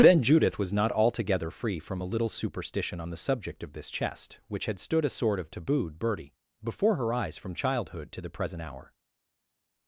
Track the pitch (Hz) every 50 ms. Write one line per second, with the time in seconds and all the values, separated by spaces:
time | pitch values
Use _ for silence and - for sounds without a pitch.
0 | 143 160 180 160 113 117 151 156 113 95 - - 101 90 101 104 104 113 - 104
1 | 110 117 - - 101 95 95 87 82 82 - - - 113 92 80 - - 98 92
2 | 92 90 107 113 117 110 - - - 104 - 92 85 - - 101 90 - - 85
3 | 82 85 85 - - - 135 120 95 87 78 _ 87 73 73 78 - - - -
4 | 123 80 - - - - - - _ _ 104 95 - - 107 - - - 160 160
5 | 151 135 - - 127 110 104 92 82 - - 98 85 127 143 143 98 80 76 80
6 | 113 117 104 92 73 71 _ _ _ _ _ _ 107 110 - - 190 226 202 139
7 | 123 113 120 123 104 80 - - - 95 87 - - 131 135 123 107 - - 85
8 | 73 - - - 85 85 - - 95 82 87 82 80 76 65 67 - - _ _
9 | _ _ _ _ _ _ _ _ _ _ _ _ _ _ _ _ _